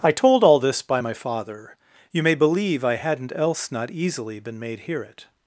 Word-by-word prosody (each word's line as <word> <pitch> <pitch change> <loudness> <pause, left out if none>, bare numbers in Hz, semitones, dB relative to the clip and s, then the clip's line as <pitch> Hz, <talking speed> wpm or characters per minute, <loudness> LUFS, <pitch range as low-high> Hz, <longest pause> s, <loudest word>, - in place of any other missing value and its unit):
I 160 - +6
told 260 +8 +5
all 150 -1 +9
this 135 0 0
by 130 -2 -1
my 115 -2 -5
father; 110 -2 -9 0.3
you 165 - -1
may 165 0 +4
believe 155 -1 +1
I 120 -1 +1
hadn't 150 -3 -4
else 160 +1 -1
not 120 0 -6
easily 160 -11 -6
been 115 +1 -13
made 115 -1 -9
hear - - -6
it!" - - -22
135 Hz, 210 wpm, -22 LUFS, 115-160 Hz, 0.3 s, all